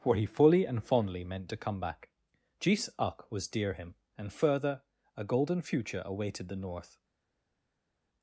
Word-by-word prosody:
For - - +4
he 105 +2 +1
fully 155 - +7
and 120 -4 -3
fondly 100 -8 +1
meant 95 0 -9
to 110 - -5
come 110 -2 -5
back. 90 - -7 0.5
Jees 210 +7 +3
Uck - - -3
was 100 -3 -4
dear 105 -4 -1
him, 90 -1 -13 0.2
and, 100 -2 -9
further, 140 -1 +1 0.3
a 110 - -6
golden 145 +10 +1
future 110 - -3
awaited 100 -1 -5
the 100 - -8
north. 90 -2 -9
105 Hz, 160 wpm, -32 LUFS, 95-140 Hz, 0.5 s, fully